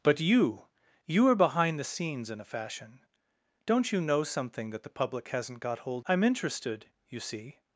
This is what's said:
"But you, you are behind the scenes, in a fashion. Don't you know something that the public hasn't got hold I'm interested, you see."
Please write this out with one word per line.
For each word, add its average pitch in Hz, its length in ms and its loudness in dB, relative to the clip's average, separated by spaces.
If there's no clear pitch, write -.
"But 147 160 6
you, 170 480 2
you 208 220 4
are 254 80 6
behind 165 440 2
the 139 40 -4
scenes, 139 460 -6
in 110 100 -8
a 107 60 -14
fashion. 110 560 -10
Don't 240 260 2
you 190 100 2
know 151 220 2
something 123 480 -6
that 110 120 -8
the - 60 -14
public 123 400 -4
hasn't 123 300 -6
got 120 200 -4
hold 123 260 -6
I'm 185 180 2
interested, 151 640 -4
you 120 120 -10
see." 113 420 -12